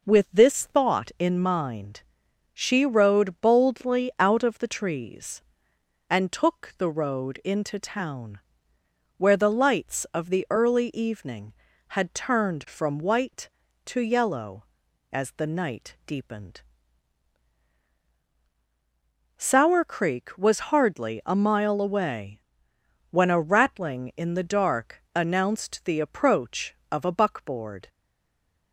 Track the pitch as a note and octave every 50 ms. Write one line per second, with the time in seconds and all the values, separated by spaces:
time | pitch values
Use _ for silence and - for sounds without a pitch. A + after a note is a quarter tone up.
0 | _ G3 G#3+ G#3 G3+ _ - F#3+ A#3 C#4 - - - _ _ C#4+ C4+ A#3+ D3+ G2
1 | - - - _ F3 F3+ F3+ F3+ F3+ F#3 F3+ E3+ D3 C3 A2+ G#2+ G2 G2+ G#2 -
2 | _ _ _ _ _ _ _ _ _ _ _ - - - B3+ B3+ C#4+ C#4 A3+ G#3+
3 | G3+ G3+ G3+ G#3 G#3 F#3+ F3 _ - A3+ A#3+ B3 B3+ C4 A#3 - - B3+ B3 B3
4 | B3 B3 - - F#3 G3 A3 A3+ B3 A#3+ A3 _ A#3+ A3+ - - G#3+ F#3 D#3 C3+
5 | A#2 G2+ - - - - - - _ _ _ _ _ _ _ _ _ _ _ _
6 | _ _ F3 F#3+ F#3+ F3+ - - - E4 - _ - - _ _ F#3+ E3+ D3+ D#3+
7 | D3+ C#3 C3+ C3 C3 C3 C3+ - _ - G3 G#3 G3+ - - G3 - - - G3+
8 | F#3 D#3 C#3 B2+ A#2 A2 G2+ G2 _ _ _ _ _ _ _ _ _ _ _ _
9 | _ _ _ _ F#3 G3+ G3+ F#3 G#3 G#3 G#3+ A#3+ C4+ C#4 A#3+ E3 - - - -
10 | - - - E3 E3 F3 F#3 F#3+ - _ - A3 A#3 A#3+ A#3+ A#3+ A#3+ A3+ - A3
11 | A3+ A3+ A3 - - C#3 A#2+ G#2+ G2+ G#2+ - _ _ _ _ _ _ _ - G3
12 | F#3+ F3 _ - - - B3+ A3+ G#3+ F#3+ E3+ C#3+ - - - - D#3+ D3 C#3+ D3+
13 | D3+ F#3+ A3 B3 C4 - _ - - - _ _ _ _ _ _ _ - - B3+
14 | A#3+ A3 A#3+ B3 A#3+ G#3 D#3 B2 A2 G#2 F#2+ A2 _ _ _ _ _ _ _ _
15 | _ _ - C3+ C#3 - _ - D#3 D3+ D#3+ F3+ F3+ D3+ A#2 - _ - - _
16 | _ - D3+ C3+ - _ A2 G#2+ G#2 E2+ - - _ _ _ _ _ _ _ _
17 | _ _ _ _ _ _ _ _ _ _ _ _ _ _ _ _ _ _ _ _
18 | _ _ _ _ _ _ _ _ _ _ _ _ _ _ _ _ _ _ _ _
19 | _ _ _ _ _ _ _ _ - - - C4 D4 E4+ F4+ F4 D#4+ - - -
20 | G#3+ D#3+ B2+ B2 _ - - - F#3 A3 A3 - - - - D4 C4+ G#3+ E3 -
21 | A#2 A2 A2+ G#2+ _ - F#3+ G3+ G3+ G#3+ G#3+ G#3 G#3 G#3 G#3 G3+ G3+ G3+ G3 G3+
22 | F#3 D3+ B2 A2 G2 G2 G#2 _ _ _ _ _ _ _ _ _ _ _ _ _
23 | _ _ - F3 F#3 F3+ F3 E3+ D#3 D#3 G3 G#3+ C4 C#4 _ - F#3 D3+ C3 B2+
24 | B2+ B2+ _ - E3+ E3+ E3+ F#3 F3+ E3+ G3+ G3+ G3 E3+ C3 A#2 A2+ _ - _
25 | _ _ _ E3+ E3+ E3 F3+ F#3 F#3+ G3+ A3 - - - - - _ - D#3+ D3+
26 | D3+ - - - - C#4 A3 D3+ B2 - - - - - _ _ _ _ D3+ D3
27 | C3+ F3+ F3 - G#3+ G#3 _ - _ - C3+ A#2 A2 G#2+ G2+ F#2 - _ _ _
28 | _ _ _ _ _ _ _ _ _ _ _ _ _ _